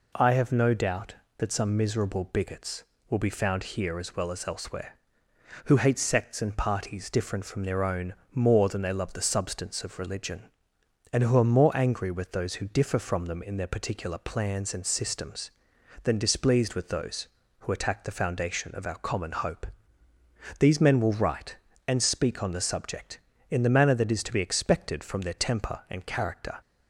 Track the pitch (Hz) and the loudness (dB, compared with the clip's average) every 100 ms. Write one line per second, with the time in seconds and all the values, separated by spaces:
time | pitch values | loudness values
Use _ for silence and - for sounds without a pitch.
0 | _ - 123 127 123 123 120 113 98 92 | _ 4 4 6 4 4 4 4 0 -2
1 | - - _ - 113 - 107 104 110 107 | -8 -18 _ -6 -4 0 2 2 2 0
2 | 98 95 92 107 92 78 - - _ _ | 0 -2 -2 -2 -4 -8 -12 -12 _ _
3 | _ 110 104 - 101 95 - - 90 85 | _ -2 0 0 -2 -2 -4 -6 -4 -6
4 | 90 - 87 90 - 82 - - - _ | -8 -6 -6 -6 -8 -8 -10 -10 -12 _
5 | _ _ _ _ _ - - 139 135 131 | _ _ _ _ _ -18 2 4 4 2
6 | - 120 - - 107 104 110 98 - 101 | 0 0 -2 -6 -4 -2 -2 -2 -4 -12
7 | - 120 - 101 - - 95 95 95 90 | -2 -2 -2 -8 -6 -6 -4 -2 0 -2
8 | 90 - _ 127 120 113 98 98 95 95 | -6 -10 _ 2 6 6 6 2 -2 -2
9 | 90 - - 107 92 - 90 - 101 - | -4 -4 -2 -2 -2 -8 -8 -8 -10 -10
10 | 92 95 - 90 - _ _ _ _ _ | -8 -6 -8 -10 -14 _ _ _ _ _
11 | _ 120 117 127 117 123 151 131 127 120 | _ 0 4 6 6 8 6 6 0 0
12 | 95 90 92 95 90 - 104 - 135 127 | -4 -4 -4 -4 -4 -6 -2 0 2 0
13 | - 90 87 85 101 98 90 104 - 104 | 0 -2 -2 -6 -6 -4 -4 -4 -6 -6
14 | 90 85 - 117 101 98 98 92 87 - | -6 -8 -6 -2 -2 -2 -4 -6 -4 -4
15 | 110 - 69 - - _ _ _ _ - | -4 -6 -8 -10 -14 _ _ _ _ -6
16 | - 110 107 - 135 123 110 92 - 85 | -2 0 0 2 4 4 2 -4 -4 -6
17 | - - - _ _ _ - 95 - 98 | -6 -10 -12 _ _ _ -6 -2 -2 -4
18 | - - 90 87 87 - - - 90 80 | -6 -4 -4 -2 -4 -6 -8 -8 -8 -8
19 | - 104 80 - - 76 - - _ _ | -4 -4 -4 -4 -6 -6 -12 -12 _ _
20 | _ _ _ _ - - 139 151 151 135 | _ _ _ _ -18 4 4 8 6 6
21 | 110 107 95 73 - - _ _ - 127 | 4 2 0 0 -12 -18 _ _ -2 0
22 | - - 131 - 98 87 - 85 - - | 0 2 0 0 -4 -2 -4 -4 -6 -12
23 | - - _ _ _ 131 120 131 143 120 | -14 -20 _ _ _ 2 4 6 6 6
24 | 110 110 - 104 87 - - 170 - 76 | 2 0 0 -2 0 -2 2 2 2 -8
25 | - 95 90 - - 113 - - _ 92 | -6 -6 -4 -4 -2 -2 -4 -8 _ -10
26 | - - 90 - - - _ _ | -6 -4 -4 -6 -12 -12 _ _